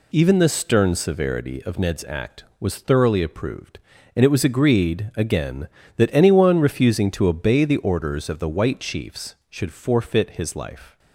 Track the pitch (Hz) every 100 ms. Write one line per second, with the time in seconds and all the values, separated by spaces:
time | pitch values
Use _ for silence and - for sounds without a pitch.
0 | _ 156 170 196 165 - - 113 95 87
1 | - 76 69 62 62 65 - 90 90 80
2 | - 71 60 - _ _ 101 - - 131
3 | 123 101 80 - 73 50 - - _ -
4 | _ - 135 139 139 120 151 107 85 85
5 | 104 - 110 98 67 65 - _ - -
6 | 117 143 190 190 185 175 143 - 123 110
7 | 101 - 95 82 107 135 151 143 101 87
8 | 78 73 - 78 80 80 123 - - 85
9 | 57 - - _ _ - 87 - - 120
10 | - 113 98 - 85 76 60 - - _
11 | _